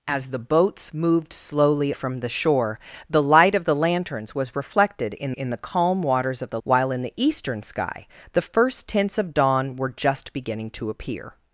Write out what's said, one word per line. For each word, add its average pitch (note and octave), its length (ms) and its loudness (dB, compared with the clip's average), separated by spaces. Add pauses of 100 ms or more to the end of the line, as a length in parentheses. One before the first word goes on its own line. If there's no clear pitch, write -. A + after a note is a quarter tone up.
As C3+ 240 -4
the B2+ 80 -6
boats D#3+ 540 2
moved E3 380 0
slowly D3 600 2
from B2+ 260 -6
the A#2+ 120 -4
shore, B2 500 0 (300)
the D#3 120 4
light D#3+ 340 6
of E3+ 100 0
the D3+ 100 2
lanterns E3 600 -2
was C3+ 200 -4
reflected C#3 580 0
in C3 200 -6
in C3 200 -6
the A#2+ 60 -4
calm F3+ 460 0
waters C3 400 0
of B2 100 -8
the A2+ 120 -4
while C3 280 2
in B2+ 120 -2
the B2+ 140 -6
eastern E3+ 460 0
sky - 440 -6 (260)
the E3+ 100 2
first - 460 0
tints G3+ 300 0
of F3+ 160 -4
dawn C3+ 420 2
were C3 140 -4
just C3+ 420 -2
beginning A2 380 -6
to G#2+ 200 -6
appear. G#2+ 440 -10 (180)